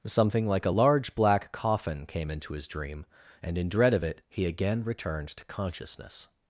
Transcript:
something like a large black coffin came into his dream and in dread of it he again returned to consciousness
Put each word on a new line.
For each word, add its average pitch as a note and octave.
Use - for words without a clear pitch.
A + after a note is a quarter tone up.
something A2
like F#2+
a F#2
large C3
black G#2
coffin E2+
came D#2+
into D#2
his D2+
dream D2+
and F2
in F2+
dread A2+
of E2
it D#2+
he F#2+
again G2
returned D#2+
to -
consciousness -